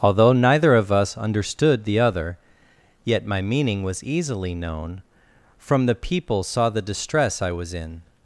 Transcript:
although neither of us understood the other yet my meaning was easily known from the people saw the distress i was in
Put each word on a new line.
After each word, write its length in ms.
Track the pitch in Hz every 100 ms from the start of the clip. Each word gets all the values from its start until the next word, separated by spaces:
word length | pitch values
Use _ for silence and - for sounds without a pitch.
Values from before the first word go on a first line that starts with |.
although 320 | 104 98 113
neither 420 | 127 123 151 156
of 160 | 117 101
us 260 | 101 101 -
understood 680 | 110 104 98 - 156 127
the 140 | 107 104
other 380 | 120 92 80 87 _ _ _ _ _ _
yet 220 | - 107
my 160 | 104 98
meaning 420 | 98 131 139 101
was 200 | 95 92
easily 520 | 127 160 156 107 92
known 460 | 85 85 78 78 92 _ _ _ _ _ _
from 260 | - 139
the 100 | 123
people 480 | 113 - 180 - 104
saw 260 | 92 123 117
the 120 | 107
distress 600 | 98 98 - 156 123 -
i 100 | 92
was 220 | 85 87
in 280 | 87 80 82 - _